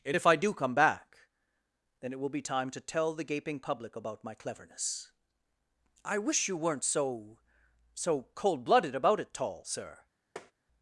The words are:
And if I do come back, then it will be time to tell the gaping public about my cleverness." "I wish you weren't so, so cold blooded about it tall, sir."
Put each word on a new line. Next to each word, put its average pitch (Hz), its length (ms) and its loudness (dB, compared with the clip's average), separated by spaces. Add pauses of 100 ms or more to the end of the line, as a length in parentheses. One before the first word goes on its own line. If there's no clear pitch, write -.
And 147 120 0
if 175 120 2
I 165 100 8
do 190 160 2
come 127 220 -2
back, 143 420 2 (840)
then 127 120 -6
it 135 60 -10
will 139 100 -2
be 135 140 -4
time 131 280 -2
to 131 100 -12
tell 160 340 -2
the 156 100 -6
gaping 147 340 -4
public 117 380 -6
about 110 260 -8
my 110 100 -10
cleverness." - 760 -10 (960)
"I 208 140 -2
wish 285 280 0
you 190 100 -2
weren't 156 280 0
so, 120 560 -2 (540)
so 147 400 -2
cold 151 300 2
blooded 165 320 4
about 170 260 4
it - 120 -10
tall, 95 320 -6
sir." 80 360 -10 (800)